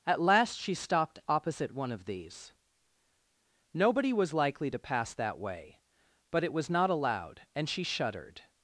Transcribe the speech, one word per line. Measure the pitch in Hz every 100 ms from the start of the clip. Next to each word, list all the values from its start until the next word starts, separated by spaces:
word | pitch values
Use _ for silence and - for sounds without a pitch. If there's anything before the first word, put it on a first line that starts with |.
At | - 151
last | 175 208 233 -
she | -
stopped | 175 - 170 160 - -
opposite | 151 165 - 139
one | 120 127
of | 110
these. | 90 92 82 - - _ _ _ _ _ _ _ _ _ _ _ _
Nobody | 156 208 247 277
was | 226 180
likely | 156 143 - 143
to | -
pass | - 127 117
that | - 110 76
way; | 101 87 76 - _ _ _ _ _
but | 170
it | 165
was | 156 151
not | 170 190
allowed, | 165 135 104 82 - -
and | 143 151
she | -
shuddered. | 175 - 123 98 64 - - _